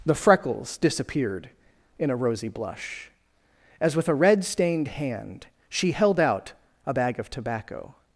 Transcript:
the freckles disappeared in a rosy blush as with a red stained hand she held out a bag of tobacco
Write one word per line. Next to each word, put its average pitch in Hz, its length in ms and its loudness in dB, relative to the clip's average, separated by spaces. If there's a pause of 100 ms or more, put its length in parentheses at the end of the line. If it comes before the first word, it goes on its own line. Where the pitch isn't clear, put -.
the 151 120 2
freckles 131 600 2
disappeared 123 720 -2 (500)
in 151 100 0
a 127 60 0
rosy 117 320 -2
blush - 640 -10 (680)
as 156 160 2
with 160 120 0
a 165 80 2
red 190 280 6
stained 170 440 0
hand 107 580 -8 (240)
she 185 220 0
held 185 320 4
out 113 320 0 (340)
a 135 60 -4
bag 123 280 0
of - 120 -8
tobacco 113 680 -8 (180)